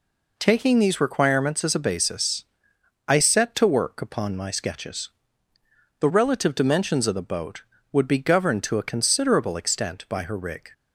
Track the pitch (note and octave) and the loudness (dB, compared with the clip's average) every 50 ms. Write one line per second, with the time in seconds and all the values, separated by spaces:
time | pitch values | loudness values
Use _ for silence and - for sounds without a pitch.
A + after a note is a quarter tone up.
0 | _ _ _ _ _ _ _ _ - G#3 A3 A#3 - C4 B3 A#3 G#3+ G3 F3 - | _ _ _ _ _ _ _ _ 2 2 2 4 4 4 4 4 4 2 2 0
1 | D3 C3 - - C#3 C#3 C3+ C3+ C3+ D3 D3+ - - D#3+ - E3 C#3+ G#2+ F2+ F2 | -2 -2 2 2 2 4 4 2 0 0 -2 -2 -2 -2 -2 0 0 0 0 0
2 | - - F2+ - - - - - _ _ _ _ _ _ _ _ _ _ _ _ | -2 -4 -2 -4 -4 -4 -4 -6 _ _ _ _ _ _ _ _ _ _ _ _
3 | _ - C#3 D3+ - - - G#3 A#3 A#3 _ - A#3 G3+ C#3+ A#2 F2+ - _ - | _ 2 4 4 4 4 4 2 2 0 _ 2 2 4 4 2 0 -2 _ -10
4 | - - - - G#2+ G2+ F#2+ F#2 F#2+ G2 - - - G2 E2+ - - - - - | -12 -8 -6 -6 -4 -4 -4 -6 -6 -6 -6 -6 -6 -6 -8 -8 -14 -12 -10 -12
5 | - - _ _ _ _ _ _ _ _ _ _ _ _ _ _ _ _ _ _ | -12 -12 _ _ _ _ _ _ _ _ _ _ _ _ _ _ _ _ _ _
6 | - C#3+ E3+ G#3 A#3 C4+ C4+ - - E3 C3+ - C3+ C3 D3 F3 F#3+ - E3 C3+ | 0 2 4 4 2 2 0 0 0 0 2 2 2 2 2 2 0 0 -2 0
7 | A2 A2 F#2+ F#2+ E2+ _ F#2+ F2 E2 - - - _ _ _ _ _ _ - C#3+ | 0 0 -2 -4 -6 _ -6 -6 -6 -8 -12 -18 _ _ _ _ _ _ 0 0
8 | C3 C3 C#3+ C3+ C3+ - E3 F#3+ F#3 F3 A#2+ G2+ - - A#2 G#2+ - - - A#2 | 2 2 -2 0 2 2 2 2 2 0 -2 -2 -2 -2 -4 -4 -4 -4 -4 -2
9 | A2+ - - - C#4 C4+ A3+ D#3 - G2+ E2+ E2+ - - - - A2+ F2 E2+ - | 0 0 0 0 2 2 2 2 0 -2 -6 -6 -4 -4 -4 -4 -4 -6 -6 -12
10 | - _ G#2+ F#2 F2+ G#2+ A2 F#2+ F2+ F2 D#2+ - _ - - _ _ _ | -10 _ -6 -6 -6 -6 -8 -8 -6 -8 -10 -10 _ -20 -20 _ _ _